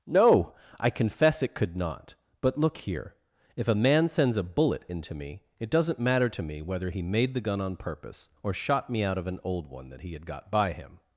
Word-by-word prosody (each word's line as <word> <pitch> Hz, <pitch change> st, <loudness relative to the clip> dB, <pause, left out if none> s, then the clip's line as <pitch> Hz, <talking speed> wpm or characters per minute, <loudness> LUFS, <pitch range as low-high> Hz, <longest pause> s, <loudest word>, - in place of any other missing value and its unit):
"No! -, -, +6 dB, 0.2 s
I -, -, +3 dB
confess 155 Hz, +7 st, +2 dB
it 130 Hz, -, -2 dB
could 85 Hz, -, -2 dB
not; 90 Hz, -3 st, -6 dB, 0.3 s
but 130 Hz, +1 st, +1 dB
look 155 Hz, 0 st, +1 dB
here, -, -, -7 dB, 0.4 s
if 120 Hz, -, -4 dB
a 115 Hz, -, +4 dB
man 140 Hz, +9 st, +5 dB
sends 145 Hz, -8 st, +2 dB
a 100 Hz, -, +1 dB
bullet 90 Hz, 0 st, +1 dB
into 85 Hz, -1 st, -8 dB
me, 75 Hz, +5 st, -11 dB, 0.2 s
it 115 Hz, -, -6 dB
doesn't 165 Hz, 0 st, +2 dB
matter 125 Hz, 0 st, +3 dB
to -, -, -7 dB
me 75 Hz, -1 st, -8 dB
whether 90 Hz, +2 st, -4 dB
he 95 Hz, 0 st, -5 dB
made 115 Hz, +9 st, +1 dB
the 125 Hz, -, -1 dB
gun 105 Hz, -4 st, -2 dB
on 95 Hz, -1 st, -4 dB
purpose -, -, -11 dB
or -, -, -2 dB
shot -, -, 0 dB
me 115 Hz, -3 st, -1 dB
out 95 Hz, -2 st, 0 dB
of 90 Hz, -, -5 dB
an 95 Hz, 0 st, -6 dB
old 90 Hz, -3 st, -4 dB
one 65 Hz, -1 st, -15 dB
that 65 Hz, +4 st, -17 dB
he 90 Hz, -2 st, -10 dB
had 80 Hz, +1 st, -12 dB
got 95 Hz, -, -11 dB
by 105 Hz, -3 st, +2 dB
him." -, -, -15 dB
100 Hz, 230 wpm, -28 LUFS, 85-125 Hz, 0.4 s, No